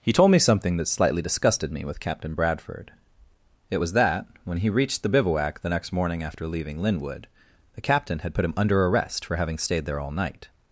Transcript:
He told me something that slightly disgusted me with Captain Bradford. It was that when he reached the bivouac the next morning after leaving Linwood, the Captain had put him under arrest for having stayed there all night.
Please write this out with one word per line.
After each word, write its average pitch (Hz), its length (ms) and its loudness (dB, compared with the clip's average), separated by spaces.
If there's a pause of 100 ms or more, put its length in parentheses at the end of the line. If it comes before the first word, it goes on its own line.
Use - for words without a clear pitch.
He 120 100 0
told 190 200 8
me 185 80 6
something 92 380 4
that 82 100 -2
slightly 85 340 2
disgusted 82 520 0
me 71 120 -6
with 73 160 -8
Captain 80 340 -6
Bradford. - 580 -4 (760)
It 95 80 0
was 85 180 0
that 101 320 2 (180)
when 87 140 -4
he 104 120 0
reached 131 320 0
the 104 80 -2
bivouac 82 520 0
the 87 80 -4
next 85 220 -2
morning 85 300 0
after 80 260 -8
leaving 78 320 -6
Linwood, 78 480 -2 (460)
the - 80 -14
Captain 139 380 0
had 82 140 -6
put 90 120 2
him 82 100 -4
under 98 300 4
arrest - 400 -2
for 85 100 -4
having 82 220 -2
stayed 80 280 -2
there 73 140 -4
all 71 120 -6
night. 85 380 -6 (220)